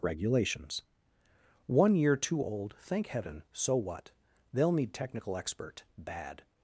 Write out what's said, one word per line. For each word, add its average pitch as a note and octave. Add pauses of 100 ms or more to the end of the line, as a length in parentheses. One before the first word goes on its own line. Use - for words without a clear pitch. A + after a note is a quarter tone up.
"Regulations. E2+ (840)
One F3+
year D3
too D3
old G#2
Thank G#3
Heaven!" D2+
"So -
what? F#2 (400)
They'll D3+
need C3+
technical A#2
expert, - (140)
bad. D#2 (200)